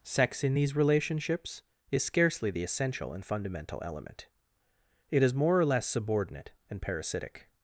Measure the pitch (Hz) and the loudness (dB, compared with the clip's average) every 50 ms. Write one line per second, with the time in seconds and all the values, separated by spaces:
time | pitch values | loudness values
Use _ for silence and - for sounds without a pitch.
0 | _ - - - 127 120 - - - 135 135 143 143 139 139 147 151 147 151 151 | _ -2 2 2 2 2 2 -2 0 2 2 2 2 2 2 2 4 6 4 4
1 | - - 165 156 - - 165 - - - - - _ _ _ _ _ _ - 139 | 2 0 -4 -2 0 -2 -2 -2 -4 -12 -16 -16 _ _ _ _ _ _ -2 0
2 | - - - 170 170 165 - - 117 104 87 85 87 - - - 120 113 123 - | 0 2 4 4 4 4 2 0 -2 -2 0 -2 -4 -4 -2 -2 -2 -2 -2 -4
3 | 76 62 73 92 92 - 104 104 101 98 92 82 78 - - - - 85 80 76 | -6 -6 -6 -8 -6 -4 -4 -2 -2 -4 -6 -6 -8 -8 -8 -8 -6 -8 -8 -8
4 | 60 - - - - _ _ _ _ _ _ _ _ _ _ _ _ _ _ _ | -10 -12 -16 -16 -20 _ _ _ _ _ _ _ _ _ _ _ _ _ _ _
5 | _ _ 156 139 135 127 123 139 147 165 180 185 165 147 135 123 - - - 120 | _ _ 2 4 4 4 4 2 2 4 4 4 4 4 2 0 0 -2 -2 -2
6 | 104 110 107 104 98 - - 69 - - - _ _ _ 104 98 - - 92 80 | 0 2 0 0 0 -2 -6 -14 -14 -16 -20 _ _ _ -10 -6 -4 -4 -4 -4
7 | - - - 87 - - _ - - _ _ _ | -4 -4 -6 -6 -6 -8 _ -18 -20 _ _ _